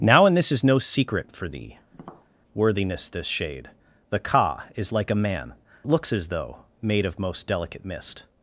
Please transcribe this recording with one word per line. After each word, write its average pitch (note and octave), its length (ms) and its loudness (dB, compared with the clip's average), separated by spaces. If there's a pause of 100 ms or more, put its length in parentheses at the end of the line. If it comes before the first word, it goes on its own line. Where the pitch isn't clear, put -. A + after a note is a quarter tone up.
"Now C3 220 8
and F#3 100 4
this F3 160 4
is C3+ 120 2
no C3+ 160 6
secret - 560 0
for F2+ 120 -10
thee, B1 300 -12 (760)
worthiness G2+ 560 0
this F2 160 -8
shade, C#2+ 420 -6 (400)
the G#2 100 -2
Ka, F#2+ 460 0 (100)
is G#2 160 -4
like G#2+ 200 -2
a G#2 140 2
man, D2 280 -4 (340)
looks D3+ 260 2
as F#2+ 140 -2
though D#2 380 -8 (180)
made G#2+ 240 2
of F2 140 -6
most F#2 260 -6
delicate F2 380 -4
mist. - 400 -8 (200)